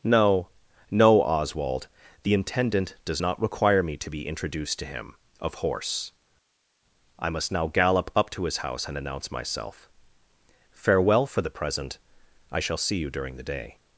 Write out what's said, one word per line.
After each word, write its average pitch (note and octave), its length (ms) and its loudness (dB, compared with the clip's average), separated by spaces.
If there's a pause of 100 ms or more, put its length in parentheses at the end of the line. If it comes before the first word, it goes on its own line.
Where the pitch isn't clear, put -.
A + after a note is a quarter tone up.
"No, G#2 440 4 (420)
no, A2 320 8
Oswald; D2 680 -2 (360)
the G#2 100 2
intendant G2+ 640 0 (100)
does D#2 160 -4
not F2+ 220 -2
require G#2 420 4
me D2+ 140 -4
to - 140 -10
be D2+ 160 -8
introduced D#2 520 -6
to D2 60 -8
him, C2 300 -12 (260)
of - 140 -6
horse. - 580 -6 (1040)
I E2 100 -4
must D#2+ 220 -6
now E2+ 160 -2
gallop F#2 480 2
up - 160 2
to F#2 140 -6
his D#2+ 140 -4
house B1+ 280 -8
and D2 100 -8
announce C#2 340 -8
myself. - 580 -10 (840)
Farewell G#2 540 4
for - 140 -4
the D#2+ 100 -6
present C#2+ 480 -6 (520)
I D#2+ 100 -2
shall E2 160 -2
see - 200 -4
you D2+ 140 -2
during C2 260 -8
the C2 60 -14
day." C2 360 -10 (180)